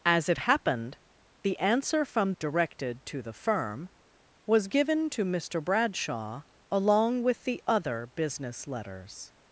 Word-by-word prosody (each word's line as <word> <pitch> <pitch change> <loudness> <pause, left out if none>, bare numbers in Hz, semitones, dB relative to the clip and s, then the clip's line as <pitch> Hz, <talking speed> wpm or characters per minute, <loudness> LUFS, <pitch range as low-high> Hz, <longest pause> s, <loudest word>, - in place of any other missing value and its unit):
As 170 -2 +5
it 175 +7 +1
happened, 130 - +2 0.5
the 195 -2 0
answer 270 - +2
from 205 -7 +1
(directed 145 -5 -2
to 140 - -6
the 115 -2 -10
firm) 170 - -2 0.6
was 220 -2 +4
given 310 +6 +2
to 225 -7 -1
Mister 180 -2 -2
Bradshaw 150 - -1 0.3
along 215 +5 +3
with 250 -2 +1
the 250 - -3
other 120 - 0
business 130 -2 -5
letters. 100 -7 -10
180 Hz, 130 wpm, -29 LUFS, -, 0.6 s, As